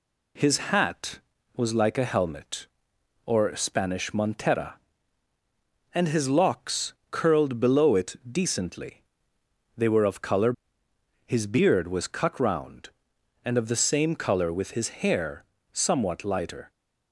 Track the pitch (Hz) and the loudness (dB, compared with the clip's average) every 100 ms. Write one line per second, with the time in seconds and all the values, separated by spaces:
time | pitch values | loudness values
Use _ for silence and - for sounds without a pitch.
0 | _ _ _ - 147 139 - 202 101 - | _ _ _ 0 0 2 0 0 0 -4
1 | - - _ _ _ - 117 113 107 120 | -12 -14 _ _ _ -4 0 2 2 2
2 | 123 110 87 73 - - - _ _ _ | 0 0 0 -4 -12 -14 -14 _ _ _
3 | _ _ - 113 107 - - - 95 92 | _ _ 0 2 2 -2 -4 -2 -2 -4
4 | - 107 107 107 - 117 71 - _ _ | -4 -2 -2 -2 0 0 -4 -14 _ _
5 | _ _ _ _ _ _ _ _ _ 175 | _ _ _ _ _ _ _ _ _ -2
6 | 175 156 135 143 180 117 - - - _ | 0 0 2 2 2 0 -6 -6 -6 _
7 | _ - 165 156 147 120 123 135 156 98 | _ -2 2 4 2 2 2 4 4 4
8 | 92 - 123 175 185 - 90 - - - | 0 -12 -6 -4 -2 -2 -6 -8 -14 -14
9 | _ _ _ _ _ _ _ - 113 110 | _ _ _ _ _ _ _ -2 2 4
10 | 101 - - 98 113 123 _ _ _ _ | 4 0 0 2 2 0 _ _ _ _
11 | _ _ _ 120 107 120 190 101 85 90 | _ _ _ -4 0 2 4 2 2 -4
12 | - - 170 - 117 82 65 - - _ | -4 -2 -4 0 -2 -2 -8 -18 -20 _
13 | _ _ _ _ 120 123 113 120 - 147 | _ _ _ _ -2 -2 0 -2 2 2
14 | 156 160 - 95 85 85 95 120 113 - | 0 0 0 2 2 -2 -4 -4 -6 -4
15 | 202 131 78 71 _ _ _ - - 156 | -2 0 -2 -10 _ _ _ -4 0 0
16 | 98 82 101 92 85 - - _ _ _ | 0 -2 -4 -4 -4 -10 -16 _ _ _
17 | _ | _